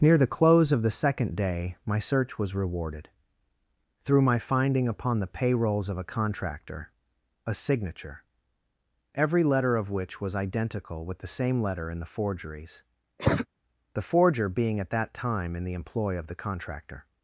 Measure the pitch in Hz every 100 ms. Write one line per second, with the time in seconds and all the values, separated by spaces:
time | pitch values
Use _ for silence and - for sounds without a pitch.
0 | 151 165 131 - 160 165 151 135 110 -
1 | 147 - 110 90 95 87 90 - - 107
2 | - 135 127 - 98 98 95 87 80 76
3 | - _ _ _ _ _ _ _ _ _
4 | - 139 135 120 - 131 135 131 123 107
5 | 127 113 95 - 123 123 113 104 95 90
6 | 90 117 107 104 87 76 - 78 73 _
7 | _ _ _ _ - 107 - 135 92 -
8 | 76 69 _ _ _ _ _ _ _ _
9 | _ - 151 175 156 135 127 117 101 101
10 | - - 98 101 98 113 113 107 - 80
11 | 85 90 87 - 127 127 104 90 82 85
12 | 85 - 104 92 80 76 82 - _ _
13 | _ _ - - - _ _ _ _ -
14 | - 170 180 127 101 95 113 107 92 113
15 | 110 - 120 107 87 85 90 90 78 117
16 | 104 90 80 87 104 92 - 76 - 67
17 | _ _